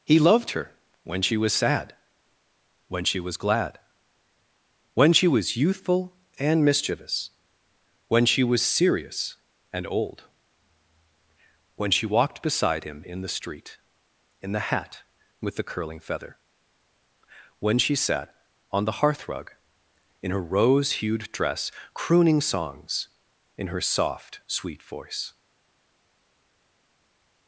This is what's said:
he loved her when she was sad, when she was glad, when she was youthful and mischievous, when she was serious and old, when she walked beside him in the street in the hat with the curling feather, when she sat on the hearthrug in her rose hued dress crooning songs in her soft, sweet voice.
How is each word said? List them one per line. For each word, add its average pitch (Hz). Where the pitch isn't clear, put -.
he 160
loved 208
her 76
when 92
she 110
was 107
sad, -
when 90
she -
was 87
glad, 104
when 151
she 185
was 117
youthful 180
and 151
mischievous, -
when 117
she 127
was 120
serious -
and 90
old, 98
when 101
she -
walked 110
beside 85
him 73
in 90
the 92
street -
in 98
the 104
hat -
with 104
the 107
curling 80
feather, -
when 107
she 143
sat 73
on 101
the 107
hearthrug 76
in 92
her 95
rose 117
hued 110
dress -
crooning 165
songs -
in 101
her 90
soft, -
sweet 80
voice. -